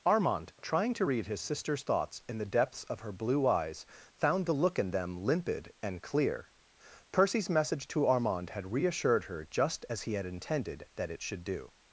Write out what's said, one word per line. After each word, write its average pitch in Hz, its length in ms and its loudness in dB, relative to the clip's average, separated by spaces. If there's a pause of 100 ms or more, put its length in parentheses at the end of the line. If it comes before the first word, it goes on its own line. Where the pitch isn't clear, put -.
Armand, 151 480 4 (100)
trying 220 340 0
to 202 100 2
read 123 240 2
his 101 140 -4
sister's 147 420 -2
thoughts 87 460 0
in 113 100 -4
the 104 80 -2
depths 120 380 2
of 113 160 -8
her 113 100 -8
blue 127 380 2
eyes, 80 360 0 (300)
found 165 320 2
the 170 60 2
look 156 260 2
in 95 140 0
them 90 280 -2
limpid 127 520 0 (100)
and 95 180 -4
clear. 113 520 -2 (580)
Percy's 196 400 2
message 156 380 0
to 147 180 2
Armand 107 440 2
had 95 200 -8
reassured 131 540 2
her 78 200 -8
just - 460 0
as 110 120 -4
he 113 100 -4
had 98 120 -2
intended 90 680 -4
that 87 160 -4
it 82 100 -8
should 90 220 -8
do. 87 300 -6 (200)